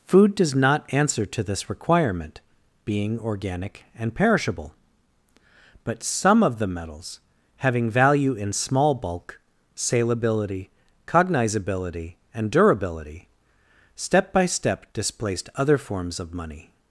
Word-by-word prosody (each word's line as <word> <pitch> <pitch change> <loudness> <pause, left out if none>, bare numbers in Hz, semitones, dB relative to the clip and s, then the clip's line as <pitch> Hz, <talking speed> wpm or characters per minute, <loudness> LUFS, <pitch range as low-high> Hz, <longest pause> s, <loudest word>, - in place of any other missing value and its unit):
Food 200 +2 +7
does 185 - +2
not 135 +3 +3
answer 140 -5 +1
to - - -5
this 100 -2 -5
requirement, 100 - -1 0.4
being 105 +2 -3
organic 100 -3 -7
and 115 0 -5
perishable. 175 - +1 1.1
But - - -7
some 205 +3 +5
of 120 - +1
the 110 - -1
metals, 85 -2 -10 0.4
having 120 -3 0
value 135 +3 +4
in 100 -3 -6
small 135 +8 +2
bulk, 85 -9 -10 0.4
salability, 110 -5 -1 0.4
cognizability, 100 - 0 0.2
and 110 -2 -4
durability, 80 -6 +1 0.7
step 190 +2 +1
by 190 -2 +4
step 135 - -2
displaced 95 -4 -4
other 145 +2 +3
forms 90 -7 -7
of 85 -2 -11
money. 80 -3 -12
110 Hz, 115 wpm, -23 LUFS, 90-140 Hz, 1.1 s, Food